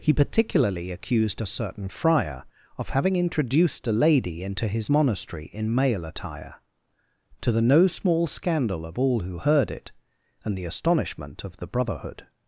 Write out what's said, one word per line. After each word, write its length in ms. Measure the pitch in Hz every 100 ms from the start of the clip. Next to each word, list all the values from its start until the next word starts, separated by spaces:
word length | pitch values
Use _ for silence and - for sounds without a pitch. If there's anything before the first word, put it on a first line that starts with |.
He 120 | -
particularly 760 | 143 139 - 226 165 110 90 87
accused 520 | 87 - 117 110 -
a 40 |
certain 420 | 110 - 104 - 98
friar 580 | - 160 160 80 65 - _ _
of 140 | - 117
having 260 | 135 180
introduced 720 | 185 175 - 127 139 175 -
a 60 | 120
lady 520 | 110 156 147 90 82
into 240 | 95 98 110
his 240 | 113 107
monastery 580 | 147 143 101 - 80 76
in 280 | 104 110
male 300 | 120 135 101
attire, 560 | 82 - 87 76 71 - _ _ _ _ _ _ _ -
to 100 | -
the 100 | 113
no 280 | 113 147 185
small 360 | - 185 165
scandal 640 | 170 - 180 160 117 85 82
of 100 | 95
all 240 | 135 120
who 180 | 92 87
heard 340 | 143 156 104
it, 180 | 82 - - _ _ _ _
and 120 | 107 95
the 80 |
astonishment 760 | 87 - 165 170 - - 73 73
of 140 | 98 -
the 100 | -
brotherhood. 640 | 120 120 80 80 - - _